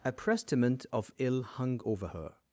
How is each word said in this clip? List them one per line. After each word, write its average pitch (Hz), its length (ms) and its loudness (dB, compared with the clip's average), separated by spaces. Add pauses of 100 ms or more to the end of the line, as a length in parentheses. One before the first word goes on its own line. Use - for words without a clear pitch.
A 131 80 0
presentiment 131 800 2
of 110 260 -2
ill 127 240 2
hung 127 400 -2
over 98 260 0
her. 80 280 -8 (180)